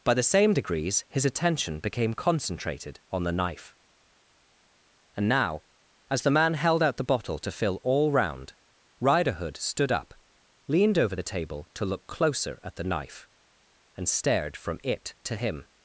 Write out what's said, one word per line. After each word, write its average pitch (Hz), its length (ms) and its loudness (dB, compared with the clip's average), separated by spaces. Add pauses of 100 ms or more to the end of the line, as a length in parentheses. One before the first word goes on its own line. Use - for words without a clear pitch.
By 120 120 4
the 123 80 2
same 208 300 4
degrees 90 560 0
his 135 160 0
attention 143 540 0
became 113 360 -2
concentrated 85 840 -2 (120)
on 90 120 0
the 87 80 2
knife. 87 440 -4 (1400)
And 101 140 0
now, 107 320 0 (480)
as 135 140 -2
the 139 80 4
man 160 240 2
held 160 260 2
out 147 160 2
the 143 60 -4
bottle 123 340 0
to 92 140 -6
fill 98 320 0
all 143 280 2
round, 78 420 0 (500)
Riderhood 120 560 2
stood - 340 0
up, 82 220 -4 (540)
leaned 185 300 4
over 104 180 2
the 87 160 -6
table 78 440 -6
to 107 120 -4
look 95 200 -4
closer 139 560 -2
at - 140 -12
the 85 80 -6
knife, 82 440 -6 (680)
and 92 120 -4
stared 87 480 0
from - 280 -6
it - 400 -6
to 117 120 -4
him. 98 320 -4 (180)